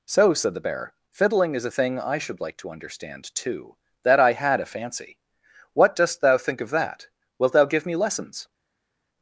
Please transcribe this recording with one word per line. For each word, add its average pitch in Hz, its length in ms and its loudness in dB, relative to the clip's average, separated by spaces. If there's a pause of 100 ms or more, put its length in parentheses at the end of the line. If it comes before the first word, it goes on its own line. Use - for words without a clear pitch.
"So," 190 260 4
said 101 220 -2
the 87 60 -8
bear; 67 320 -8 (180)
"fiddling 190 420 0
is 123 100 -4
a 120 60 -6
thing 127 320 -2
I 135 180 -6
should 113 220 -10
like 80 180 -8
to 90 120 -14
understand 80 640 -16
too, 69 440 -8 (260)
that 135 160 6
I 123 140 6
had 135 260 -2
a 87 60 -6
fancy. - 520 -12 (560)
What 190 220 4
dost 170 240 0
thou 131 180 4
think 127 220 -6
of 113 100 -8
that? 147 380 -6 (320)
Wilt 127 120 2
thou 147 140 6
give 151 180 -2
me 170 120 -6
lessons?" - 520 -6 (720)